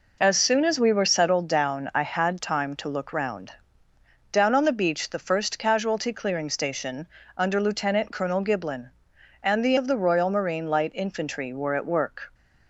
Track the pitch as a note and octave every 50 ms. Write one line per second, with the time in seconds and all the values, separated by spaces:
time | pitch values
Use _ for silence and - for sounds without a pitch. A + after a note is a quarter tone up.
0 | _ _ _ _ F3+ G3 F#3+ - - - B3+ C#4 D4+ E4 D#4+ C#4 A#3 A3+ G#3+ G3+
1 | G3 - - - F3 E3+ F#3 F3+ F3 D#3 D#3+ D3+ C#3+ C#3+ C#3 C#3 C#3 - - D3
2 | D3 - - F3 E3 F3 F#3 F3+ - - D#3+ D3 C#3+ C#3 C#3+ - - D3+ C#3 C#3+
3 | C3+ - - D#3 C#3 B2+ A2 G2 F#2+ - - - _ _ _ _ _ _ _ _
4 | _ _ _ _ _ _ - G3+ G3+ G#3+ B3 C#4 D4+ D#4 B3+ G#3+ F#3+ E3 D3+ -
5 | - - - D#3+ - - F#3 G3+ G#3 - - - - A3 A3 A3 G#3+ A3+ A3 G#3+
6 | - A#3+ A3+ - - G#3 F3+ E3 D#3 D3 - - D#3 C#3 C#3 - - C3 B2+ C3+
7 | E3+ _ - - - - - - F#3 F#3+ F#3+ G3+ G#3 G#3 G#3 - - G3 G3 G#3
8 | A3 - - - F#3+ F3+ F3+ F#3+ G3 G#3 G#3+ F#3 F3 D#3 C3+ B2+ A#2+ B2 _ _
9 | _ _ _ _ - _ _ _ - F#3+ G#3 A3 A#3 B3+ C4 C4+ B3+ B3+ C#4 A3
10 | F#3 F3 E3+ F3 F3 F#3+ G3 G3+ G3 F3+ D#3+ D#3+ E3 D#3 D3+ D3+ D#3 D#3 - -
11 | F#3+ G3 - - D#3 C#3+ - - C3+ B2 B2+ C3+ C#3+ C#3+ C#3+ C#3+ - D#3 E3+ E3
12 | C#3 - _ - - - _ _ _ _ _ _ _